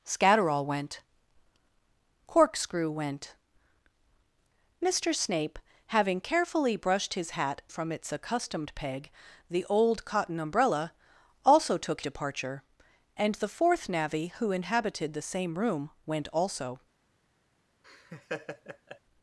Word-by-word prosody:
Scatterall 185 -8 +5
went. 145 0 -5 1.3
Corkscrew 285 - +4
went. 145 -2 -6 1.5
Mister 360 -2 +2
Snape, 160 - -1 0.3
having 195 -5 +2
carefully 325 - +1
brushed 190 +1 0
his 175 -3 -4
hat 140 +1 -3
from 165 -1 -5
its 155 - -7
accustomed 185 -2 -4
peg 140 0 -7 0.4
the 180 +1 -1
old 225 +2 +3
cotton 185 -6 -1
umbrella, 160 - +2 0.5
also 275 - +7
took 160 -1 -4
departure; 140 -2 -6 0.5
and 210 0 +1
the 215 -1 -3
fourth 340 - +2
navvy, 155 -2 -1
who 230 -4 0
inhabited 185 -4 -1
the 150 -1 -6
same 180 0 -4
room, 175 -9 -1
went 155 -2 -3
also. 160 -7 -2
180 Hz, 105 wpm, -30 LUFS, 150-220 Hz, 1.5 s, also